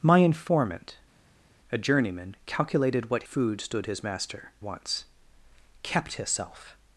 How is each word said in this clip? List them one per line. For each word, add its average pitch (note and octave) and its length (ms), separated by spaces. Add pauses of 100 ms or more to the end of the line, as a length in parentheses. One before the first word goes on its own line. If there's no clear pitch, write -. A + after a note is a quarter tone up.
My E3 140
informant, D#3 800 (760)
a A#2 40
journeyman, G2+ 680
calculated C3 640
what B2 140
food' A2 460
stood G#2 180
his G2+ 160
master," G2 600
once" - 460 (760)
kept - 300
hisself." - 640 (200)